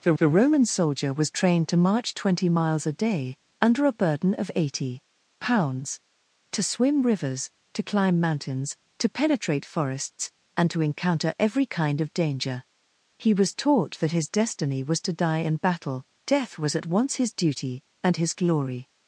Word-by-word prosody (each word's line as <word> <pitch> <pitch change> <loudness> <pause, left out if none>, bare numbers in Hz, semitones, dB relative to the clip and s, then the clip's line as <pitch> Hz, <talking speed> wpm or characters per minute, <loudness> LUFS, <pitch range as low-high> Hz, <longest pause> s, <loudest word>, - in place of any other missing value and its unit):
The 175 -3 +5
the 160 -1 +5
Roman 255 - +6
soldier 150 - 0
was 150 +1 0
trained 175 -4 +2
to 175 - +1
march 195 +7 +3
twenty 185 -2 +1
miles 160 -2 +1
a 155 - 0
day, 150 - -2 0.2
under 235 +6 +4
a 285 - +5
burden 185 - +1
of 205 - -4
eighty 135 -4 -2 0.4
pounds; 145 - -1 0.5
to 210 - -1
swim 265 - +2
rivers, 145 - -1 0.2
to 215 - -2
climb 195 -4 +2
mountains, 140 -4 -2 0.2
to 230 - +1
penetrate 250 - 0
forests, 140 -4 -4 0.2
and 170 0 +3
to 165 - -2
encounter 160 +1 0
every 220 +6 +2
kind 155 - -1
of 155 -1 -3
danger. 135 -6 -2 0.5
He 220 -2 +3
was 195 -3 +2
taught 285 -4 +1
that 165 +1 0
his 160 -3 -1
destiny 160 -11 -1
was 160 +4 -1
to 190 - -2
die 165 -1 0
in 155 -1 0
battle: 155 -6 -2 0.2
death 275 -8 0
was 150 -2 -1
at 160 - -3
once 215 +11 +1
his 245 -4 -1
duty 135 -6 -2 0.2
and 180 -1 +4
his 165 0 0
glory. 140 -9 -1
170 Hz, 170 wpm, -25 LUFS, 145-205 Hz, 0.5 s, Roman